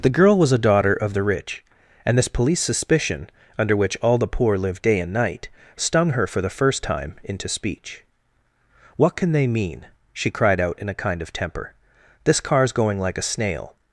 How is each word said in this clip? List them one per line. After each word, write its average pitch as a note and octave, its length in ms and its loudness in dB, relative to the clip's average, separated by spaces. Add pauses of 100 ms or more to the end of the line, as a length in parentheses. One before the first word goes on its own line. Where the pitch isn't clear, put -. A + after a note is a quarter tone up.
The - 80 4
girl F#3 260 6
was E3 160 4
a C3 60 4
daughter G2+ 360 4
of G#2 200 -2
the G2+ 80 -2
rich; G2 420 -4 (420)
and A#2+ 120 2
this B2 120 2
police D3 320 0
suspicion A2+ 680 -2 (300)
(under G#2+ 160 2
which G2+ 220 0
all A#2+ 200 2
the A#2 140 0
poor A2 260 2
live F#2 240 -4
day G#2+ 200 2
and F2 120 -6
night) A2 360 -4 (260)
stung E3 360 0
her A#2 140 0
for F#2+ 160 -2
the F#2+ 140 -4
first C3+ 300 0
time D2 400 -6
into - 240 -8
speech. - 560 -8 (920)
"What D#3 220 2
can E3+ 160 0
they C#3 160 2
mean?" F#2+ 380 -4 (260)
she - 180 -4
cried G2 300 2
out F2 180 -2
in G2+ 100 -8
a - 160 -8
kind F2+ 160 -2
of D#2+ 120 -10
temper; - 420 -8 (480)
"this - 160 4
car's C3 320 2
going G#2 300 0
like F#2 180 -4
a E2+ 40 -6
snail." F#2+ 520 -6 (180)